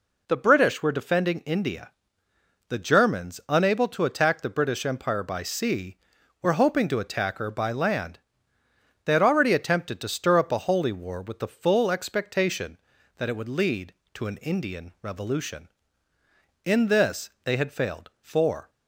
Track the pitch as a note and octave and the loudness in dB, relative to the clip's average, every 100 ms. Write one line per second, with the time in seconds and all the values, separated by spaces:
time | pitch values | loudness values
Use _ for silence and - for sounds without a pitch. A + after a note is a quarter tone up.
0 | _ _ _ D3+ G#3+ C#4+ G3 - D3+ C3+ | _ _ _ 0 6 6 6 2 -2 -2
1 | - F3 F3+ E3 - F3 E3 D#2+ - _ | 0 0 0 -4 -4 -4 -4 -6 -14 _
2 | _ _ _ _ _ _ _ A#2 - E3 | _ _ _ _ _ _ _ -8 4 4
3 | A#3 G#2 F2 - - D#3 F#3+ G#3+ B3 - | 4 0 -8 -14 0 2 2 0 -2 0
4 | D3+ - D#3+ E3 B2 - C#3 A#2+ C#3 C3 | -2 2 0 0 -4 -2 -2 -2 -4 -4
5 | - G#2 F#2+ F2+ F2 - A#3 C3 F#2 - | -4 -4 -4 -6 -6 -4 -4 -4 -6 -16
6 | _ _ _ _ - D3+ C#4+ D4 F#3+ B2 | _ _ _ _ 0 4 4 4 0 -2
7 | G2 - G2 - G#2+ G#2+ A2 A#2+ F3+ E3 | -2 -2 -4 -4 -8 -2 -4 0 -2 -2
8 | E2+ E2+ _ _ _ _ _ _ _ _ | -6 -14 _ _ _ _ _ _ _ _
9 | - D#3 G#3 D4+ C4 F#3 - F3 - A2 | 0 4 6 4 4 2 2 -2 -2 -8
10 | - - F3 F3 E3 A#2+ - F#3 C#3+ F#2+ | -6 -2 4 4 4 -2 0 0 0 -4
11 | F2 F2+ G2 A2+ A2 _ E3+ G#3 A3 F3+ | -8 -8 -10 -8 -8 _ 2 4 2 -2
12 | - G#3 G3+ - F#3 - E2 D#2+ _ _ | -4 -6 -2 -2 0 -2 -8 -10 _ _
13 | _ _ A#2+ A2 A2+ C#3 G3 G#2+ F2+ _ | _ _ -4 -4 -6 -2 0 -2 -6 _
14 | _ - G#2 G#2 D#3 F#3+ A2+ F2 F2 _ | _ -8 -8 -6 -4 -4 -4 -8 -12 _
15 | G#2+ F#2+ G#2 D3 - D2+ E2+ _ _ _ | -10 -8 -4 -4 -4 -12 -16 _ _ _
16 | _ _ _ _ _ _ E3+ A3 A3 G#3+ | _ _ _ _ _ _ -2 0 4 4
17 | C3 - - _ - B2 C#3+ - A#2 D#2+ | 2 0 -12 _ -2 -2 -2 -2 -4 -4
18 | - _ - D#3+ D#3+ D#2 - _ | -16 _ -4 0 0 -2 -12 _